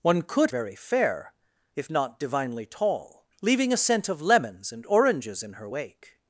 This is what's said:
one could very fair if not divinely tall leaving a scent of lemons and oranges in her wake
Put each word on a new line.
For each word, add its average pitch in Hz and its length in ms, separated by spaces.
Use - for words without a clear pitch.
one 175 220
could 302 280
very 107 280
fair 156 580
if 139 140
not 139 300
divinely 127 460
tall - 600
leaving 247 300
a 233 60
scent 220 320
of 156 120
lemons 123 500
and 117 140
oranges 180 560
in 104 120
her 104 160
wake 120 500